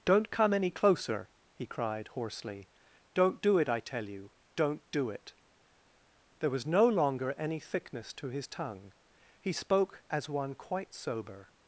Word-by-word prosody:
"Don't 210 Hz, +4 st, +5 dB
come 215 Hz, -2 st, +5 dB
any 190 Hz, -3 st, +2 dB
closer," 160 Hz, -, +3 dB, 0.2 s
he -, -, -8 dB
cried, 110 Hz, -2 st, -4 dB
hoarsely. 105 Hz, -4 st, -7 dB, 0.5 s
"Don't 185 Hz, 0 st, +4 dB
do 205 Hz, -3 st, +6 dB
it, 150 Hz, -4 st, +2 dB
I 120 Hz, -1 st, +2 dB
tell 120 Hz, -1 st, -6 dB
you! 100 Hz, 0 st, -12 dB, 0.2 s
Don't 150 Hz, -2 st, +1 dB
do 140 Hz, -5 st, 0 dB
it!'" 100 Hz, -, -12 dB, 1.1 s
There 155 Hz, -, +2 dB
was 135 Hz, -1 st, -3 dB
no 190 Hz, +9 st, +7 dB
longer 140 Hz, -, +2 dB
any 155 Hz, +2 st, -3 dB
thickness 140 Hz, -10 st, -6 dB
to 135 Hz, -, -8 dB
his 135 Hz, +1 st, -5 dB
tongue; 100 Hz, -2 st, -8 dB, 0.5 s
he 190 Hz, -, -2 dB
spoke 195 Hz, +2 st, +1 dB
as 150 Hz, -1 st, -2 dB
one 140 Hz, -2 st, -3 dB
quite 185 Hz, +6 st, -6 dB
sober. 100 Hz, -4 st, -7 dB
140 Hz, 160 wpm, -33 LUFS, 115-185 Hz, 1.1 s, no